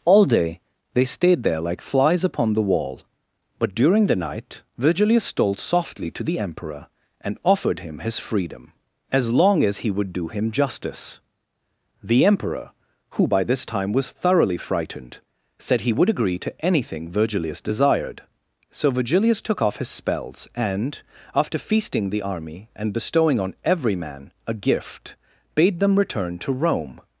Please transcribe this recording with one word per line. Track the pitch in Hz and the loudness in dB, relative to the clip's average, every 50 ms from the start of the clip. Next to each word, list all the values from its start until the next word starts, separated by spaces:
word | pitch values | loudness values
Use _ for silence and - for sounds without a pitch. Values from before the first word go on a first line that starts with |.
| _ | _
All | 165 190 214 202 | 6 6 6 8
day | 143 120 95 85 82 87 - _ _ _ _ _ _ _ | 6 4 2 2 0 -4 -8 _ _ _ _ _ _ _
they | 120 131 | 0 2
stayed | 127 - - - 180 180 143 110 | 2 0 2 4 2 2 4 2
there | 92 82 80 | 0 0 0
like | 82 85 90 - | -2 -4 -4 -6
flies | - - - 135 135 151 180 175 165 | -6 -2 2 2 4 4 2 2 0
upon | 175 - - 123 110 107 | -2 0 0 0 2 2
the | 110 107 | 2 2
wall, | 98 92 80 71 65 65 - _ _ _ _ _ _ _ _ _ _ _ _ | 2 2 0 0 -4 -8 -12 _ _ _ _ _ _ _ _ _ _ _ _
but | 113 98 90 | -4 -4 0
during | 117 123 160 196 220 214 | 2 2 4 4 4 4
the | 165 117 | 2 2
night | 95 85 73 73 107 - _ - - _ _ _ | 0 0 -4 -6 -8 -10 _ -20 -20 _ _ _
Virgilius | - 120 156 170 160 208 208 233 233 - | 0 0 0 2 2 2 2 2 2 0
stole | - - - 113 101 101 | -2 0 0 2 2 0
softly | - - - - 180 170 - - - 82 82 | -2 -2 0 0 0 0 -2 -8 -8 -8 -8
to | - - 113 | -6 -4 -4
the | 139 180 135 | -4 -2 -2
emperor, | 104 90 80 - - 78 73 71 - _ _ _ _ _ _ _ - | -4 -6 -6 -8 -8 -8 -8 -10 -14 _ _ _ _ _ _ _ -8
and | 101 104 - - | -8 -8 0 2
offered | 170 196 190 - 107 87 82 | 2 2 2 2 -2 -2 0
him | 87 80 78 78 | -4 -10 -10 -6
his | 87 95 - | -6 -4 -4
freedom, | - - - 113 101 90 78 65 62 62 - _ _ _ _ _ _ _ _ | -4 -4 -2 0 0 0 -2 -8 -14 -16 -20 _ _ _ _ _ _ _ _
as | - 135 123 113 | 0 0 0 2
long | 117 135 175 202 202 165 120 | 2 4 4 4 4 4 2
as | 101 101 | 0 0
he | - - 110 | -2 -2 -2
would | 95 101 101 95 | -2 0 -2 -2
do | 87 92 85 | -4 -6 -6
him | 82 - 104 107 113 | -4 -4 -4 -4 -2
justice. | 107 135 143 131 - - - 80 78 - - - - - _ _ _ _ _ _ _ _ _ _ _ _ _ _ _ _ | 0 0 0 0 -2 -6 -6 -8 -8 -8 -12 -12 -12 -16 _ _ _ _ _ _ _ _ _ _ _ _ _ _ _ _
The | - 95 117 123 127 | -2 2 2 4 6
emperor, | - 208 - - 90 78 64 62 - _ _ _ _ _ _ _ _ | 4 4 2 0 -4 -4 -6 -8 -12 _ _ _ _ _ _ _ _
who | - - 190 | 0 0 2
by | 123 101 98 92 | 4 2 2 2
this | 87 127 127 - | 2 0 -2 -2
time | - 113 104 95 98 107 | -4 -4 -2 -2 0 0
was | 135 135 - | -2 -2 -2
thoroughly | - _ - 175 185 180 127 98 90 | -8 _ 0 2 4 4 4 2 0
frightened, | 87 - - 98 85 82 - - 71 64 60 - - _ _ _ _ _ _ _ _ | -4 -4 -4 -2 -2 -2 -4 -8 -12 -12 -14 -18 -20 _ _ _ _ _ _ _ _
said | - - 131 113 | 0 0 0 2
he | 101 120 107 | 2 0 2
would | 120 175 202 | 4 2 2
agree | 202 135 113 95 90 87 | 2 2 0 0 0 -2
to | - 135 - - - | -4 -8 -6 -2 0
anything | 180 185 147 123 - 82 78 82 85 | 2 2 0 0 -2 -8 -8 -8 -2
Virgilius | 90 104 110 110 107 95 80 80 73 - | 0 0 0 2 0 -2 -2 -4 -6 -6
desired. | _ 104 107 107 139 139 120 87 73 65 62 - - _ _ _ _ _ _ _ _ _ | _ -6 0 2 2 2 2 2 0 -6 -10 -14 -20 _ _ _ _ _ _ _ _ _
So | - - - 143 | -6 0 0 0
Virgilius | 127 127 123 113 151 190 214 226 226 - | 2 0 0 2 2 2 4 2 0 0
took | _ - 214 - | _ -4 -2 0
off | 117 107 - | 0 0 0
his | - 120 - | -2 -6 -6
spells, | - - _ 101 87 76 62 64 67 - - - _ | -6 -4 _ -2 -2 -2 -4 -10 -12 -14 -16 -10 _
and, | 120 120 101 95 98 110 143 143 - _ _ _ - - - - | -4 -2 -2 -2 -2 -4 -4 -6 -10 _ _ _ -20 -20 -4 -2
after | 139 151 - - 143 | -2 -2 0 -4 -8
feasting | - - 214 220 208 - - 120 101 98 | -2 0 0 0 0 0 -2 -2 -2 -2
the | 101 107 95 | -4 -4 -4
army | 98 95 85 80 80 78 92 107 _ _ | -4 -6 -6 -8 -10 -12 -14 -16 _ _
and | - 107 110 | -6 -6 -2
bestowing | 101 117 - - - 165 160 160 139 110 | -2 -2 -4 0 2 2 4 4 2 0
on | 95 95 - _ - | -2 -4 -6 _ -2
every | 151 185 170 131 113 98 | -2 -2 0 0 -2 0
man | 90 82 76 71 69 69 - _ _ _ | -2 -4 -8 -10 -12 -16 -20 _ _ _
a | - 117 | -8 -8
gift, | 104 95 131 113 78 - - - - _ - - _ _ _ _ _ _ _ _ | -2 0 0 0 0 -2 -8 -18 -16 _ -20 -20 _ _ _ _ _ _ _ _
bade | - 165 202 180 165 | 2 2 2 2 2
them | 202 196 196 196 | 2 2 4 2
return | 196 - - 110 92 87 87 87 | 2 0 -2 -4 -2 -4 -4 -6
to | - - | -4 -4
Rome. | 131 131 147 170 135 90 78 69 64 - _ _ _ _ | -2 0 0 0 0 -2 -4 -8 -12 -18 _ _ _ _